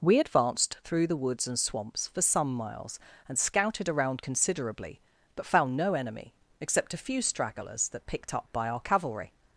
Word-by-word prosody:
We 200 Hz, -, +7 dB
advanced 310 Hz, -, +3 dB
through 170 Hz, 0 st, +1 dB
the 170 Hz, -2 st, -1 dB
woods 130 Hz, -3 st, -1 dB
and 125 Hz, -1 st, -2 dB
swamps 110 Hz, 0 st, -1 dB
for 185 Hz, -, -4 dB
some 150 Hz, -6 st, +5 dB
miles 110 Hz, -4 st, -8 dB, 0.3 s
and 130 Hz, -, -5 dB
scouted 205 Hz, -, +2 dB
around 130 Hz, -4 st, 0 dB
considerably, 130 Hz, -, -1 dB, 0.3 s
but -, -, -9 dB
found 130 Hz, 0 st, +4 dB
no 180 Hz, +6 st, +1 dB
enemy, 115 Hz, -4 st, -7 dB, 0.2 s
except -, -, +1 dB
a -, -, -5 dB
few 265 Hz, +5 st, -3 dB
stragglers 240 Hz, -, -1 dB
that -, -, -12 dB
picked -, -, -7 dB
up -, -, -5 dB
by 115 Hz, 0 st, -2 dB
our 120 Hz, +1 st, -3 dB
cavalry. 140 Hz, -, -1 dB
135 Hz, 175 wpm, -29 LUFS, 120-180 Hz, 0.3 s, We